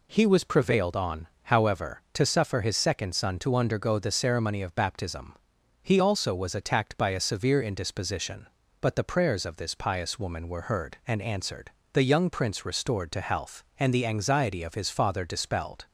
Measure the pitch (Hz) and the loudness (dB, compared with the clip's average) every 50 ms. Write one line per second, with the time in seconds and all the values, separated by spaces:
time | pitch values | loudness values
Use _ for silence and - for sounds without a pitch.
0 | _ _ - 202 226 208 190 175 - - - 160 127 - 123 110 90 87 - 98 | _ _ 2 4 6 6 6 4 4 4 2 2 4 4 2 2 2 0 0 -2
1 | 92 85 80 80 82 - _ _ _ - 120 113 110 107 98 82 85 73 - - | -2 -2 -4 -6 -10 -14 _ _ _ 4 4 6 6 4 2 0 -4 -8 -8 -12
2 | _ _ _ - 147 - - 175 160 - - 123 95 113 101 - - 165 143 - | _ _ _ 0 0 2 4 2 2 2 0 0 0 0 0 0 0 0 0 -2
3 | 110 95 87 - - 98 92 90 - 139 123 123 120 110 113 101 - 120 107 104 | -4 -4 -4 -2 -2 -2 -4 -2 -2 0 2 2 2 2 0 0 0 0 0 0
4 | - 110 - - - 127 120 120 113 107 104 101 95 87 _ - 104 95 - - | 0 -2 -2 0 2 2 2 2 0 0 -2 -4 -6 -4 _ 0 0 0 -2 -4
5 | 104 87 - - - - - - _ _ _ _ _ _ _ _ _ - 190 190 | -8 -8 -8 -10 -14 -16 -20 -20 _ _ _ _ _ _ _ _ _ 2 4 4
6 | 185 202 208 - - 120 95 90 92 90 - 101 - - 135 113 104 _ - - | 6 4 2 2 0 -2 0 -2 -2 -2 -4 -6 -2 0 0 0 0 _ -2 0
7 | 110 98 95 92 - - - 95 107 131 139 143 - 107 98 - 92 - - - | 0 0 2 0 -2 -2 -2 0 2 2 2 2 0 -2 -4 -4 -6 -6 -6 -6
8 | 92 98 101 85 - - 98 101 113 - _ _ _ _ _ _ - 139 - 131 | -4 -4 -4 -4 -6 -8 -10 -12 -16 -20 _ _ _ _ _ _ -2 0 0 0
9 | 110 - - 180 180 160 110 90 - 87 82 - 87 78 - _ - 110 95 90 | -4 0 0 2 2 2 0 0 -4 -6 -8 -8 -8 -8 -8 _ -2 -2 -2 -2
10 | 85 - - - 101 87 85 80 85 85 87 85 82 - 113 92 78 - - - | -4 -6 -6 -6 -6 -6 -6 -6 -6 -6 -6 -8 -4 -2 -4 -4 -4 -6 -14 -12
11 | _ - 117 101 - 117 104 95 - - 76 - - - _ _ _ _ - 147 | _ -4 -4 -2 -2 -4 -4 -4 -6 -6 -10 -10 -14 -18 _ _ _ _ 2 2
12 | 135 127 143 160 180 170 - - 139 107 98 - - 95 87 - - - 123 98 | 4 6 4 4 4 0 0 0 -2 -2 -2 -4 -6 -4 -6 -4 -2 -2 -2 -2
13 | 87 80 - 98 - - 98 82 - - - - _ _ _ - 139 131 123 127 | -2 -4 -6 -6 -2 -2 -2 -2 -2 -8 -14 -20 _ _ _ 0 0 2 2 2
14 | 120 113 107 107 95 139 139 147 139 104 95 87 82 82 - 110 95 - - - | 2 0 -2 0 2 2 2 2 2 0 -2 -4 -6 -6 -6 -4 -6 -4 0 2
15 | 123 101 92 101 90 80 - - - - 113 92 78 90 95 - - _ | 0 2 2 -2 -4 -4 -6 -6 -4 -2 -2 -2 -2 -4 -10 -16 -18 _